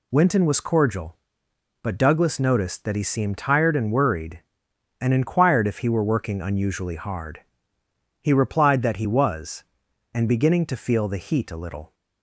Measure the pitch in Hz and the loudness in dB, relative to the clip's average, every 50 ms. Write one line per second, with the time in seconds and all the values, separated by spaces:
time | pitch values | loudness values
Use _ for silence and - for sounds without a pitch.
0 | _ _ 123 143 170 185 - 196 180 156 139 - - - 170 160 147 120 95 95 | _ _ 2 4 4 4 4 4 2 4 2 0 -2 0 2 2 2 2 0 -4
1 | 80 82 - _ _ _ _ _ _ _ _ _ _ _ _ _ - 120 95 104 | -8 -10 -14 _ _ _ _ _ _ _ _ _ _ _ _ _ -6 -6 -2 2
2 | 131 139 160 156 175 160 - - 131 131 127 110 92 92 - - _ 107 101 104 | 4 4 4 4 0 0 0 0 0 2 2 2 0 -2 -6 -6 _ -4 -4 -2
3 | 98 - - 113 107 101 98 - - - 139 151 160 165 156 139 113 107 107 131 | -2 -4 -4 -2 -2 -4 -4 -6 -2 0 2 2 2 2 0 0 -2 0 0 0
4 | 143 131 98 82 80 80 82 85 _ _ _ _ _ _ _ _ _ _ _ _ | 0 0 0 -2 -6 -10 -12 -16 _ _ _ _ _ _ _ _ _ _ _ _
5 | 123 127 131 131 131 - - 180 180 180 156 117 104 104 - - - 120 113 113 | -2 0 0 0 0 0 2 2 4 4 4 4 2 0 -2 -2 -2 0 0 0
6 | 104 104 110 110 - - 101 98 82 98 101 98 98 98 90 - 92 90 85 85 | 0 0 0 -2 -2 -4 -6 -4 -2 -2 -2 0 0 -2 -2 -4 -6 -6 -6 -8
7 | - 104 95 85 80 78 73 - _ _ _ _ _ _ _ _ _ _ _ _ | -8 -8 -8 -8 -8 -12 -14 -16 _ _ _ _ _ _ _ _ _ _ _ _
8 | _ _ _ _ _ 151 143 135 131 - - 160 151 143 139 127 117 120 104 95 | _ _ _ _ _ 2 2 2 2 2 2 2 2 4 2 2 0 -2 -2 -2
9 | 107 101 110 131 143 110 82 78 78 - - - _ _ _ _ _ _ _ _ | -4 0 0 0 0 0 -2 -6 -10 -12 -14 -16 _ _ _ _ _ _ _ _
10 | _ _ - 117 117 110 120 113 135 156 175 175 165 - 135 - - - 120 110 | _ _ -4 -2 0 0 2 2 4 2 2 2 0 -2 -6 -6 -2 0 0 0
11 | 107 101 98 92 - - 160 139 - - 87 80 87 85 80 76 78 _ _ _ | 0 -2 -4 -6 -4 -2 -2 -2 -2 -4 -10 -10 -8 -10 -10 -12 -14 _ _ _
12 | _ _ _ _ | _ _ _ _